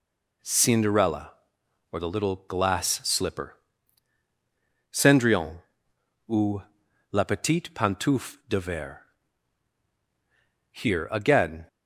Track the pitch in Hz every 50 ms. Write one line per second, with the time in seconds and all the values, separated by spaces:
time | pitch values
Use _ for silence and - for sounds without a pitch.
0 | _ _ _ _ _ _ _ _ _ - - - - 127 117 113 107 104 104 107
1 | 98 87 76 73 76 - - _ _ _ _ _ _ _ _ _ _ _ - 85
2 | 85 85 92 107 101 98 95 92 _ _ 92 90 92 95 92 90 - - - -
3 | - - - - 92 85 - - 71 - - _ _ _ _ _ _ _ _ _
4 | _ _ _ _ _ _ _ _ _ _ _ _ _ _ _ _ _ _ - -
5 | - 139 139 135 117 117 107 92 80 76 80 85 _ _ _ _ _ _ _ _
6 | _ _ _ _ _ - 113 107 107 104 101 98 - _ _ _ _ _ _ _
7 | _ _ - 101 95 - 107 - - - 160 175 - - _ - 113 101 95 -
8 | - 147 139 117 - - - _ _ _ 107 98 87 90 87 78 71 67 71 -
9 | _ _ _ _ _ _ _ _ _ _ _ _ _ _ _ _ _ _ _ _
10 | _ _ _ _ _ _ _ _ _ _ _ _ _ _ _ - - 123 95 82
11 | 80 - 107 107 101 - 143 123 92 78 80 82 82 _ _ _ _